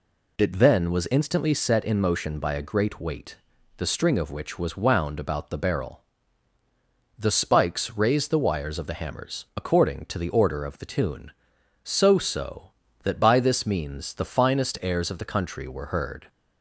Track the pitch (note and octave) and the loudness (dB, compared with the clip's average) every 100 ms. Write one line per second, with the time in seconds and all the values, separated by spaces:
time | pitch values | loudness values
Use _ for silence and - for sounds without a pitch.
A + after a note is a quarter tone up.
0 | _ _ _ - G2+ F#2 C3+ G#2 F2 F2+ | _ _ _ 0 0 6 6 6 2 0
1 | F2 C#3 D#3 E3 D#3 D3 - A2+ - G#2 | 2 0 0 -2 0 -2 2 0 2 2
2 | F#2+ E2+ E2 D2+ D2 C#2+ D2 G#2 G#2 - | 2 0 -2 -4 -2 -4 -2 0 0 -2
3 | E2 C#2+ - - _ _ _ - F2 - | -8 -8 -12 -20 _ _ _ -6 -6 0
4 | E3+ A2 D2 C#2+ D2 - E2+ - A2+ A2 | 2 2 0 -6 -10 -6 -6 0 2 2
5 | D2 D2+ D2 D2+ - E2 F#2+ D#2+ A#1+ - | 0 -4 -4 -4 -4 -4 -2 -2 -6 -12
6 | _ _ _ _ _ _ _ _ _ _ | _ _ _ _ _ _ _ _ _ _
7 | _ - G#2 - - E3+ F2+ - - G#2+ | _ -2 0 0 4 4 4 -2 -8 0
8 | G#2+ D3 - D#3 A2+ D2+ D2 D#2 D2+ D2+ | 2 2 0 0 0 -2 -4 -6 -6 -6
9 | D#2 - - - - - - F3 G#2+ C#2 | -8 -8 -12 -14 -10 -12 2 4 4 0
10 | - - E2+ A#2 G2 D2 D2 - - - | -8 -6 0 4 2 2 -6 -8 -8 -2
11 | G2 C#2 - _ _ _ _ _ - - | -2 -4 -14 _ _ _ _ _ -8 4
12 | G3 G3 - D2+ C2 - - _ _ _ | 6 6 2 -6 -6 -10 -18 _ _ _
13 | G2 F2 A2 B2+ B2+ B2+ A2 F#2+ D2 C#2 | -4 4 6 6 4 0 0 -2 -2 -8
14 | - - - - B2+ C3+ B2+ - F#2 F2 | -10 -8 -2 2 2 2 -2 -4 -2 -2
15 | F2 F2 - G#2 F2+ - C2+ C2 C#2+ F2 | -2 -6 -4 -2 -2 -6 -10 -10 -4 -4
16 | C#2 - - _ _ _ | -4 -8 -16 _ _ _